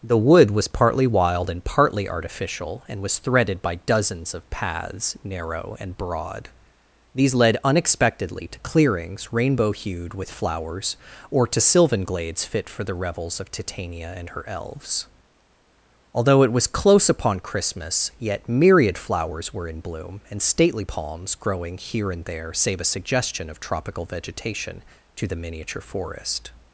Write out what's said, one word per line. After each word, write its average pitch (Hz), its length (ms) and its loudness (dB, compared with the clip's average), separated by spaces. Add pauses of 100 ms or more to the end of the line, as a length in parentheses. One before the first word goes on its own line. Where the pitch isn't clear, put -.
The 117 140 4
wood 113 320 8
was 101 180 0
partly 127 380 2
wild 90 420 2
and 87 160 -6
partly - 460 2
artificial, 85 800 -6
and 107 140 -8
was - 180 -4
threaded 113 420 2
by 87 140 -2
dozens 101 580 -2
of 85 160 -12
paths, 85 760 -6
narrow 87 560 -8
and 90 160 -8
broad. 87 540 -6 (640)
These 131 220 2
led 117 280 6
unexpectedly 117 840 0
to - 120 -16
clearings, 101 720 0
rainbow 117 420 2
hued 87 420 -6
with 95 160 -6
flowers, 82 680 -4 (320)
or 127 160 4
to 113 160 0
sylvan 139 420 6
glades 85 420 -4
fit - 220 -4
for - 160 -10
the 95 120 -4
revels 87 440 -6
of 95 120 -10
Titania 85 680 -10
and 85 120 -10
her - 200 -10
elves. - 580 -8 (1080)
Although 135 260 6
it 123 100 6
was 123 160 2
close 202 400 6
upon 107 320 0
Christmas, - 800 -4
yet 104 320 -4
myriad 135 480 6
flowers 82 560 -4
were 87 140 -6
in 80 140 -8
bloom, 87 500 -10
and 104 100 -4
stately 117 440 2
palms, 80 520 -6
growing 90 420 -4
here 104 320 -4
and 85 140 -6
there, 82 300 -8
save 95 260 0
a 87 120 -2
suggestion 95 580 -4
of 78 100 -12
tropical - 460 -6
vegetation - 760 -8 (360)
to 110 100 -2
the 92 80 -4
miniature 82 460 -8
forest. - 720 -8 (220)